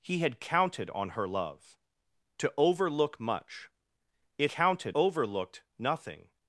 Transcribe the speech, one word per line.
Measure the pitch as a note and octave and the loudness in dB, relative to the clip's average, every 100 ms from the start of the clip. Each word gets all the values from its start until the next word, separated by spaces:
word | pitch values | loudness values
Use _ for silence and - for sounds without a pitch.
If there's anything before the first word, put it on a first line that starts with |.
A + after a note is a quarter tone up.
He | - F3+ | -2 0
had | D#3+ A#2+ | 0 -2
counted | - E3+ F#3 D#3 F#2 | 0 2 2 0 -6
on | G2 G2 | -4 -4
her | A2 F#2+ | -4 -2
love | F#2+ E2 C#2 - _ _ _ _ _ _ - | -2 -4 -8 -20 _ _ _ _ _ _ -4
to | C#3+ - | -2 4
overlook | D#3+ F3+ F#3 D3 D3 - | 4 4 0 2 0 0
much. | A2+ G2+ - - - _ _ _ _ _ _ - | -4 -4 -6 -18 -18 _ _ _ _ _ _ -2
It | C#3+ | -2
counted | - F3 F3+ G#2+ | 2 2 2 0
overlooked | C#3+ F#3 D#3+ A2 G2+ F#2 - _ - | 2 2 2 -2 -2 -6 -10 _ -6
nothing. | B2 D#3 - D#2 F2 _ | -4 -4 -8 -16 -20 _